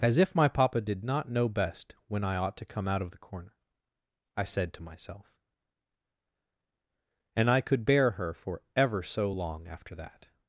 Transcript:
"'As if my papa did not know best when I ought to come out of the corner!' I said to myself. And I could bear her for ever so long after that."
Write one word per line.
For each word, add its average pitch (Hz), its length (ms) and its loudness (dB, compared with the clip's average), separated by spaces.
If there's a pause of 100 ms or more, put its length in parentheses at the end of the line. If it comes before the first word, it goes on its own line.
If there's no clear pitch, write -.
"'As 120 160 4
if 185 160 4
my 156 140 6
papa 127 340 2
did 101 220 -4
not 135 260 -2
know 120 180 2
best 101 460 -4 (140)
when 104 160 -2
I 95 120 0
ought 95 220 -2
to - 80 -10
come 98 220 -6
out 95 160 0
of 90 80 -6
the - 80 -20
corner!' - 360 -16 (800)
I 101 80 -2
said 90 300 -2
to 85 100 -14
myself. 87 560 -14 (2000)
And 117 160 4
I 131 100 4
could 123 240 -2
bear 139 260 4
her 87 220 -4
for - 300 -8 (120)
ever 110 280 2
so 101 280 -2
long 85 380 -6
after 82 280 -14
that." - 340 -16 (180)